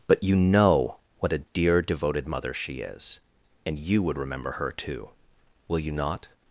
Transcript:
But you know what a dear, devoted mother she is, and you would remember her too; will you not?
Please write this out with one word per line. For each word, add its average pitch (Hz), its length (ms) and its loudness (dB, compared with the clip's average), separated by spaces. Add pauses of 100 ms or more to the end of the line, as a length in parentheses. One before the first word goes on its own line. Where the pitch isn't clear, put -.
But - 160 6
you 95 140 4
know 92 600 4 (220)
what - 140 -2
a 80 60 -2 (140)
dear, 87 300 2
devoted 73 440 -2
mother 65 280 -6
she - 260 -8
is, - 400 -10 (460)
and 78 120 -6
you 95 240 2
would 76 160 -2
remember 67 360 -6
her 69 200 -6
too; 60 380 -10 (580)
will 85 120 0
you 78 120 -4
not? 73 380 -4 (220)